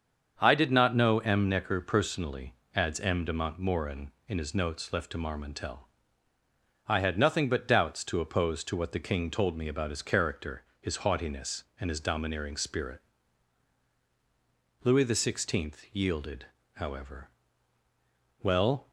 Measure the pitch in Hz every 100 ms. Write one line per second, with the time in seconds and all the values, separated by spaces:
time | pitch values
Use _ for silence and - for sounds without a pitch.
0 | _ _ _ - 117 147 151 127 123 120
1 | 117 110 113 101 98 95 - 92 87 110
2 | 95 - 80 67 64 - _ 104 82 78
3 | 98 90 80 80 80 82 92 87 73 69
4 | 71 _ - 95 73 101 85 78 - 90
5 | - 85 80 76 73 73 78 60 - _
6 | _ _ _ _ _ _ _ _ - 104
7 | 95 87 151 165 139 123 - 113 80 -
8 | - 87 82 101 85 80 - 90 85 87
9 | - 95 82 - 95 80 78 76 76 76
10 | - 101 82 - 73 65 _ _ - -
11 | 101 87 82 69 - - _ _ 90 76
12 | 87 80 80 78 73 73 - 82 65 65
13 | _ _ _ _ _ _ _ _ _ _
14 | _ _ _ _ _ _ _ _ 123 131
15 | 123 110 127 - - 104 78 - - 98
16 | 95 78 69 65 - _ _ - 78 67
17 | 67 69 69 _ _ _ _ _ _ _
18 | _ _ _ _ 101 90 107 139 _